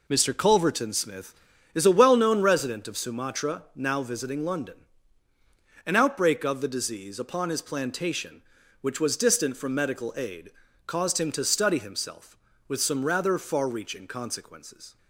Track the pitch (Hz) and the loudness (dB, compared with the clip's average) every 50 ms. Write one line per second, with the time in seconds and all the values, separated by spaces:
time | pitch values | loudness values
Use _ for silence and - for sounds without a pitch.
0 | _ _ 139 131 - - 127 - - 202 214 190 170 156 - - 120 107 104 - | _ _ 0 2 2 0 0 2 4 6 6 6 4 2 0 0 -6 -4 -4 -6
1 | - 117 98 95 95 - _ _ _ _ _ _ _ _ _ 165 147 196 180 185 | -6 -6 -10 -14 -14 -16 _ _ _ _ _ _ _ _ _ 4 6 6 8 10
2 | 247 262 254 240 220 220 220 208 190 196 185 151 135 127 113 107 101 113 101 - | 10 8 8 6 6 4 2 4 4 4 4 2 2 -4 -6 -6 -10 -10 -10 -8
3 | - 123 117 120 127 131 123 - - 147 165 185 180 _ _ 139 135 135 135 139 | -8 -6 -6 -6 -8 -6 -6 -4 -4 -4 -4 -6 -12 _ _ -6 -4 -2 -2 -2
4 | 135 120 123 113 131 127 139 147 151 170 185 165 123 92 - - _ _ _ _ | -4 -6 -6 -8 -6 -6 -6 -6 -4 -4 -4 -6 -6 -10 -14 -20 _ _ _ _
5 | _ _ _ _ _ _ _ _ _ _ _ _ _ _ _ - _ 170 175 220 | _ _ _ _ _ _ _ _ _ _ _ _ _ _ _ -12 _ 0 4 4
6 | 262 285 277 - 180 165 151 - 151 139 139 131 139 135 127 127 110 - 113 98 | 4 4 2 4 4 4 4 4 0 -4 -2 -2 -4 -4 -2 -4 -4 -4 -6 -8
7 | 95 98 101 113 120 - - 175 180 170 160 143 - - 156 143 135 127 127 - | -10 -12 -10 -10 -8 -6 -4 -4 -4 -2 -4 -6 -6 -6 -6 -6 -6 -6 -6 -4
8 | 170 175 156 - - 82 78 76 _ _ _ _ _ _ _ _ - 135 131 - | -6 -4 -4 -6 -8 -10 -16 -20 _ _ _ _ _ _ _ _ -6 -6 -2 0
9 | 156 147 - - 240 240 - - 165 135 123 - - 135 131 143 143 135 127 - | 0 0 0 4 4 4 4 4 2 -2 -2 -4 -6 -4 -2 -2 -2 -2 -2 -6
10 | 120 117 - 139 131 104 90 82 82 82 _ - _ _ _ _ _ - - 170 | -6 -8 -6 -6 -8 -8 -8 -12 -16 -20 _ -20 _ _ _ _ _ -6 -4 -2
11 | 180 175 - - 165 156 131 147 127 - - - 208 208 180 131 104 101 98 - | -2 0 0 0 -2 -2 -2 -2 0 0 0 2 2 2 2 0 -4 -6 -8 -8
12 | - 87 82 - - - - _ _ _ _ _ _ _ 139 127 - - 151 135 | -8 -8 -12 -18 -20 -20 -20 _ _ _ _ _ _ _ -4 -2 0 0 0 0
13 | 131 151 175 185 180 196 185 156 - - 165 143 135 131 120 113 101 - - 92 | 0 0 0 2 2 2 0 0 -2 -2 -2 0 0 0 -2 -6 -8 -8 -12 -12
14 | 92 90 - 127 120 107 - - - - - 80 76 - - _ - - _ _ | -12 -12 -10 -10 -8 -8 -8 -10 -10 -18 -20 -20 -20 -20 -20 _ -20 -20 _ _
15 | _ | _